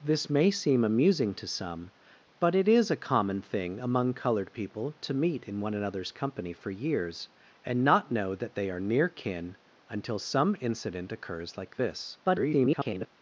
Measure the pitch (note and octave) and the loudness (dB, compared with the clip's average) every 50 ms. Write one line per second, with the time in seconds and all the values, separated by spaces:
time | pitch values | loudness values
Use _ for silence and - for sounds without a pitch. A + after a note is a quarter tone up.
0 | D3 D3 D#3 D3+ - - C#3+ C#3+ E3 G3+ G3 - - D3+ C3+ B2 A#2 G#2+ A2 A#2 | 2 2 0 0 0 0 2 4 4 4 4 2 2 4 4 4 4 4 4 4
1 | C#3+ F#3+ F#3+ D3 B2+ G#2 G2 - - F#2+ - - G2 F2 E2+ E2+ F2 F#2 _ _ | 4 4 4 4 0 -2 -2 -6 -8 -8 -8 -6 -6 -6 -8 -8 -10 -14 _ _
2 | _ - - _ _ _ _ _ F3 F3 E3+ F#3+ F#3+ G#3 A3+ A#3+ - - D#3+ B2+ | _ -20 -20 _ _ _ _ _ 0 2 4 4 6 6 6 6 6 4 0 -2
3 | - - C3+ A2+ G2+ G2 G2 G2 G2 - - F2 F2+ F2+ F#2 A2 B2+ B2 B2 B2+ | 0 2 2 2 4 2 0 -2 -4 -2 -2 -2 -2 -2 -4 -4 -2 0 2 2
4 | B2 B2+ B2 - - B2+ A2+ G#2 G2 - - A#2+ G2+ F#2 - G#2+ A2+ D3 D3+ _ | 2 2 0 0 0 0 0 0 0 -4 -6 -8 -8 -6 -6 -6 -6 -6 -8 _
5 | - - C#3 C3+ D#3 F3 D#3+ A#2+ - - G2+ G2+ G2+ G#2+ G#2 G#2 G#2 G2+ F#2+ F#2+ | -8 -4 -2 0 0 0 -2 -4 -8 -6 -6 -4 -4 -2 -2 -2 -4 -4 -4 -4
6 | F2+ - - - C#3+ C3+ - - F#2 F2 E2+ - - G#2+ G2 G2 B2 D#3+ D3+ G#2+ | -8 -8 -8 -6 -6 -6 -6 -6 -8 -8 -10 -8 -8 -8 -8 -6 -4 -2 0 0
7 | F2 E2+ E2+ - - - _ _ - - _ _ _ - B2 B2 B2+ C#3+ E3 G#3 | -2 -4 -6 -10 -14 -16 _ _ -20 -20 _ _ _ -2 0 2 6 6 6 4
8 | - - B2 A2 G2 F#2+ G2 F#2+ A#2+ A#2 - G2+ G2+ F#2+ F2+ F2+ F#2+ G2+ A2+ C3 | 4 0 0 0 0 0 -2 -4 -6 -6 -4 -4 -2 -2 -2 -4 -2 0 2 2
9 | E3 F3 - - - G#2+ F#2 E2+ E2+ F2+ G#2 _ _ _ _ _ _ - A2 G#2+ | 2 2 -2 -6 -6 -6 -6 -4 -8 -10 -12 _ _ _ _ _ _ -8 -8 -8
10 | - - A2+ G2 - - - C3+ D3 G3 G#3 - - A#2 A2+ - - G#2+ F2 F2+ | -4 -4 -6 -4 -4 -2 0 2 2 2 0 0 -2 -2 -2 -2 -4 -6 -6 -6
11 | F2+ G2 A2+ - - - F#2 E2 E2+ F2 - - F#2+ - - - C3 G2 - - | -6 -8 -10 -10 -8 -8 -8 -8 -8 -8 -10 -12 -12 -10 -4 -2 -2 -2 -2 -8
12 | - - - _ _ F#3 F#3 F3+ - D3+ D3+ C#3+ B2+ B2+ D3+ - C#3 B2 G2+ F#2 | -12 -14 -14 _ _ 0 2 2 2 2 4 4 4 4 2 2 0 -4 -4 -6
13 | G2+ _ _ _ | -8 _ _ _